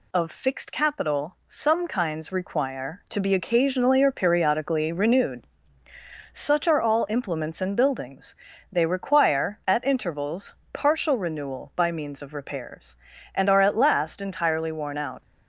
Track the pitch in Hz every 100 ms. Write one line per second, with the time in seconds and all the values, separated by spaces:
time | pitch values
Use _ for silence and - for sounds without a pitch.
0 | _ 180 165 - 269 - - - 302 -
1 | 156 147 156 _ - - 294 339 349 208
2 | 160 156 156 185 180 165 131 135 135 175
3 | _ 214 196 190 - 233 269 254 247 262
4 | 277 - 180 175 156 151 151 160 156 170
5 | 220 254 165 123 - _ _ _ - -
6 | - - - - - 294 - 302 226 226
7 | 226 226 202 160 156 - 190 202 269 214
8 | 131 139 - - - - _ 180 165 185
9 | - 294 208 139 165 208 - 220 277 262
10 | 180 147 143 175 - - _ - 285 311
11 | 320 247 175 156 139 131 - - 170 165
12 | 147 139 139 147 139 139 120 - - -
13 | - - - - 190 196 196 208 262 143
14 | 160 - 196 180 170 160 160 156 147 147
15 | 139 131 _ _